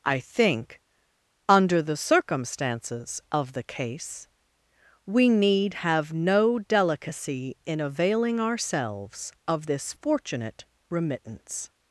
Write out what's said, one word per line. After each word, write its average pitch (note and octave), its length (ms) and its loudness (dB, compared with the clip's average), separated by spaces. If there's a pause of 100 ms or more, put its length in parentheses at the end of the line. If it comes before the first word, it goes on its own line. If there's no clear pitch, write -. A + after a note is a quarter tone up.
I C#3 160 0
think, C#3+ 600 0 (680)
under F#3+ 340 6
the D3+ 160 -4
circumstances B2 1200 -2 (100)
of C3+ 220 -2
the B2+ 100 -6
case, - 640 -10 (800)
we B3 220 4
need G3+ 480 4
have D#3+ 380 0
no G#3 460 2
delicacy D3 960 -2 (100)
in D#3 140 -4
availing G#3 600 0
ourselves C3 920 -4 (160)
of D#3 180 -2
this C#3+ 280 -4
fortunate C#3 720 -4 (260)
remittance. D#3 800 -6 (200)